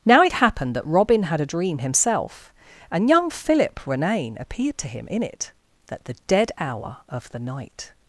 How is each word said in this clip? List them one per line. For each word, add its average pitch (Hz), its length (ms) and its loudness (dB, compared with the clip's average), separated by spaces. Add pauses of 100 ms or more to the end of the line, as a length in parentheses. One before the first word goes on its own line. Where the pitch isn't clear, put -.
Now 254 180 8
it 359 100 4
happened 131 420 0
that 123 100 -4
Robin 208 380 4
had 160 180 -2
a 147 40 0
dream 170 340 -4
himself, 131 720 -2 (380)
and 185 180 2
young 339 220 4
Philip - 560 0
Ronayne 139 540 -2
appeared 262 380 -6
to - 100 -8
him - 200 -10
in 220 140 -4
it, - 300 -8 (380)
at - 140 -12
the 123 120 -10 (120)
dead 202 300 2
hour 127 400 -8 (100)
of - 240 -10
the - 60 -10
night. 127 540 -12 (160)